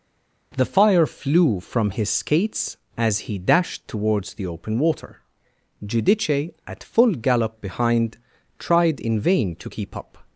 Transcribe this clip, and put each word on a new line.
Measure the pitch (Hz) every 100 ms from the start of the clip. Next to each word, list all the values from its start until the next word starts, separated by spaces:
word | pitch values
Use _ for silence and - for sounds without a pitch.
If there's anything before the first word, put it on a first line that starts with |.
| _ _ _ _ _
The | - 123
fire | - 214 185 151
flew | - 135 160 165 95
from | - 120 104
his | 98 104
skates | - - 156 190 - - - _ -
as | 113 104
he | - 101
dashed | 92 160 175 - -
towards | 104 107 104 95
the | - 92
open | 85 - 110
water. | 160 - - - _ _ _ _ _ _
Giudice, | 104 117 113 214 - 143 160 _ -
at | 95
full | - - 247
gallop | 139 123 120 113 _
behind, | 95 - 120 117 113 - _ _ _ _
tried | - 170 170 143
in | 113 110
vain | 131 185 98 82
to | 110
keep | - 98 -
up. | - - -